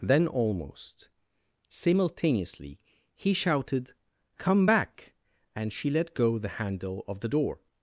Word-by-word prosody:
Then 150 +6 +5
almost 105 - -4 0.6
simultaneously 155 - 0 0.4
he 195 - +1
shouted, 140 -8 0 0.4
'Come 190 +3 +4
back,' 220 +2 +2 0.4
and 110 0 -4
she 145 - -2
let 165 +2 0
go 115 -2 +2
the 105 -2 -6
handle 95 -3 -5
of 100 -1 -8
the 115 - -4
door. 150 +2 0
130 Hz, 125 wpm, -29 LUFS, 105-170 Hz, 0.6 s, Then